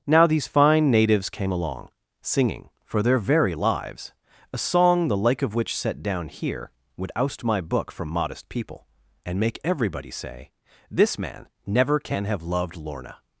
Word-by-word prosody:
Now 160 +3 +8
these 155 -5 +1
fine 150 +1 +5
natives 110 -4 +4
came 100 -3 -4
along, 80 -9 -4 0.3
singing, - - 0 0.2
for 105 - -1
their 125 +4 +3
very 100 - +2
lives, - - -3 0.4
a - - -6
song 175 -1 +4
the 100 - +1
like 120 +5 +2
of 105 - -2
which 115 -4 -1
set - - -2
down 90 -5 -3
here - - -6 0.3
would 95 +1 -6
oust 130 +3 -2
my 110 -4 +1
book 80 - -2
from - - -7
modest 85 +2 -4
people, - - -8 0.4
and 90 +2 -3
make 110 +1 -1
everybody 145 - -2
say, 60 +2 -9 0.4
'this - - +3
man - - -8 0.2
never 130 +8 +3
can 100 -7 -4
have 100 -5 -3
loved 90 +1 -3
Lorna.' 75 -6 -10
105 Hz, 170 wpm, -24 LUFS, 90-135 Hz, 0.4 s, Now